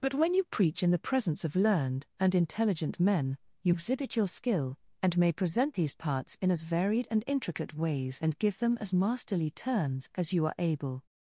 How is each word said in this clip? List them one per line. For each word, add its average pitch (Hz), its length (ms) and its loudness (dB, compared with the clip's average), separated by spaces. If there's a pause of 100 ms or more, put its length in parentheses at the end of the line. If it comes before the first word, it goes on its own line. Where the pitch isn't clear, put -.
But 269 140 -2
when 330 180 2
you 370 120 2
preach - 360 0
in 175 80 4
the 175 80 4
presence 208 480 -2
of 151 100 -4
learned 160 520 0 (120)
and 185 140 2
intelligent 180 680 0
men, 156 380 2 (240)
you 175 140 2
exhibit 233 440 -2
your 208 140 2
skill, 143 480 -2 (260)
and 175 140 2
may 175 160 4
present 202 420 0
these 160 220 -2
parts 135 460 -4
in 180 80 2
as 165 140 0
varied 190 460 0
and 214 160 0
intricate 175 480 -4
ways 147 460 -2
and 156 180 0
give 208 200 0
them 233 240 0
as 202 100 -2
masterly 185 580 0
turns 147 680 -2
as 180 180 -2
you 165 100 2
are 156 140 -2
able. 143 440 -2 (260)